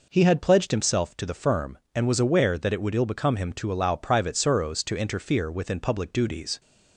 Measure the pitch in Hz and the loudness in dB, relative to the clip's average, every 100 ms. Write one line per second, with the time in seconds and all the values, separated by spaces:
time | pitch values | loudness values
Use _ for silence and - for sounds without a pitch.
0 | _ 185 180 160 - 190 - 113 - 104 | _ 4 6 4 6 4 4 -2 0 0
1 | 87 - 90 85 143 98 69 69 _ 117 | -2 -6 -8 -2 0 0 -4 -12 _ -2
2 | 120 117 123 175 113 85 101 95 101 110 | 0 2 2 4 2 2 -2 -2 -2 -2
3 | 120 - 147 110 90 - 107 92 92 85 | -2 -2 -2 -2 -4 -4 -4 0 0 -2
4 | - 120 90 - 147 120 78 80 - 87 | 0 0 0 -2 0 0 0 -6 -6 -4
5 | 104 95 - 135 80 87 92 92 - 104 | -4 -4 -2 -2 -2 -6 -6 -4 -2 -4
6 | 85 120 117 80 - - _ _ _ | -4 -2 -2 -4 -8 -10 _ _ _